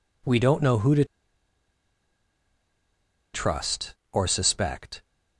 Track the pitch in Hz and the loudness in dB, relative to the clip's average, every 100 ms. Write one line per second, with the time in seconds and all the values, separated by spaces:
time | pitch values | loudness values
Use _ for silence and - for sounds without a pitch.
0 | _ _ - 120 123 156 143 117 123 147 | _ _ 0 2 4 4 2 2 4 2
1 | 139 _ _ _ _ _ _ _ _ _ | 0 _ _ _ _ _ _ _ _ _
2 | _ _ _ _ _ _ _ _ _ _ | _ _ _ _ _ _ _ _ _ _
3 | _ _ _ - - 73 - - - - | _ _ _ -6 -4 -4 -6 -8 -10 -18
4 | _ 107 92 - 92 - 87 65 - - | _ -4 -2 -2 -2 -2 -4 -6 -14 -20
5 | _ _ _ | _ _ _